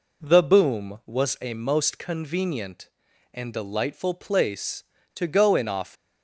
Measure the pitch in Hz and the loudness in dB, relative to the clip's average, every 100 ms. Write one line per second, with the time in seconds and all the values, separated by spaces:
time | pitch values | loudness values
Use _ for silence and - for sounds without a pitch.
0 | _ _ 147 175 151 196 160 110 101 101 | _ _ 4 4 8 6 6 0 -6 -12
1 | - 120 135 - 127 113 120 151 - - | -6 -2 -2 -4 -6 -6 0 0 0 -6
2 | - 160 151 175 185 135 98 92 - _ | -8 -8 -4 -4 -4 -4 -8 -12 -20 _
3 | _ _ _ - 120 113 101 104 135 139 | _ _ _ -10 -8 -8 -4 -2 -4 -2
4 | 185 175 - 196 123 101 - - _ _ | -4 -4 -2 0 0 -2 -10 -10 _ _
5 | _ - 170 185 208 170 110 98 92 - | _ -8 0 2 4 4 0 -4 -6 -12
6 | _ _ | _ _